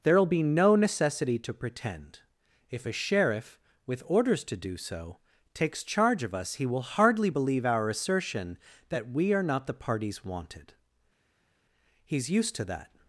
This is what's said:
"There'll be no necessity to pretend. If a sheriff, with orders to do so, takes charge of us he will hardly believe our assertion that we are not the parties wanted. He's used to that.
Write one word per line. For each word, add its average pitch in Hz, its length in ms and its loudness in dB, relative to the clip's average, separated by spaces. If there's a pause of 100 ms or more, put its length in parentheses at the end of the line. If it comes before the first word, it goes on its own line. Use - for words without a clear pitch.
"There'll 185 220 6
be 165 180 2
no 170 320 6
necessity 147 640 2
to 117 140 -8
pretend. 92 640 -8 (500)
If 123 160 -10
a 117 60 -4
sheriff, 127 680 0 (260)
with 127 220 -6
orders 220 380 2
to 107 120 -6
do 90 200 -6
so, 82 420 -10 (340)
takes - 300 -4
charge 214 400 2
of 104 100 -6
us 98 220 -6
he 135 100 -2
will 127 160 -2
hardly 214 480 2
believe 135 380 0
our 113 240 2
assertion 107 680 -4 (300)
that 120 200 -6
we 170 240 0
are 196 100 2
not 139 240 -2
the 135 60 -6
parties 110 500 -4
wanted. 87 520 -12 (1300)
He's 135 260 -4
used 226 260 0
to 110 100 -6
that. 82 280 -10 (140)